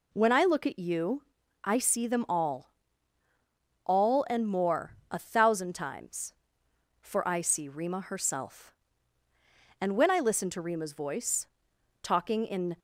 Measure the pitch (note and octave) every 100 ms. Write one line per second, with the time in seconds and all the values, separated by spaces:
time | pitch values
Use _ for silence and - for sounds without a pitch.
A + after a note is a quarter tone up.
0 | _ G3+ A3+ B3+ F#4 D4+ C#4+ - F3 E3+
1 | E3+ C#4+ _ _ _ _ G3 A#3 - A#3+
2 | A#3 A#3+ - F3 D#3 C3+ - _ _ _
3 | _ _ _ _ _ _ _ _ - F#3+
4 | G#3+ C4+ - A#3+ A3 F#3 F3 D#3 - -
5 | _ F3 - A#3 A3 G#3 F3+ F3 D3 B2+
6 | - - - _ _ _ _ _ _ _
7 | - G#3 F3+ F3 E3 - C#3+ C#3+ E3+ F#3
8 | F3+ F#3+ - C#3 B2+ - - _ _ _
9 | _ _ _ _ _ _ _ _ F#3+ G3
10 | E4 F#4 A#3+ G#3 F#3+ F3 E3+ E3+ D#3 D3
11 | D3 F3 - - - _ _ _ _ _
12 | - F3 - A3 A3+ G3 F3 E3